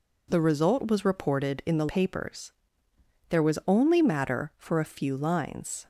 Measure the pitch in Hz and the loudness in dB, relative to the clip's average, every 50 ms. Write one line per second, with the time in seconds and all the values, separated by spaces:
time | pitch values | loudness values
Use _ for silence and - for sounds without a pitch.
0 | _ _ _ _ _ _ - 170 160 160 156 139 156 175 240 277 - 220 220 202 | _ _ _ _ _ _ 0 2 4 4 4 4 4 2 2 2 0 -2 -2 0
1 | - 196 185 - - - 139 139 143 139 139 135 - - 165 156 151 147 - 190 | 2 0 -2 0 -2 -2 0 0 -2 -4 -4 -4 -2 -2 0 0 0 -2 0 0
2 | 190 190 - - - - - - - - _ _ _ _ _ _ _ _ _ _ | -2 0 -2 -8 -10 -10 -12 -16 -18 -18 _ _ _ _ _ _ _ _ _ _
3 | _ _ _ _ _ _ - 165 151 156 151 - _ - 190 220 269 311 349 349 | _ _ _ _ _ _ 0 2 2 2 0 -2 _ 2 2 4 4 4 4 4
4 | 320 240 160 143 135 - 127 - - 151 _ _ - - 175 160 156 - - - | 4 2 2 0 -2 -2 -2 -4 -4 -8 _ _ -6 -2 -2 -2 -2 -4 -6 -6
5 | 156 139 135 135 147 160 175 170 139 - - - - - - - - | -4 -4 -2 -2 -2 -2 -2 -2 -4 -6 -10 -12 -10 -10 -12 -12 -12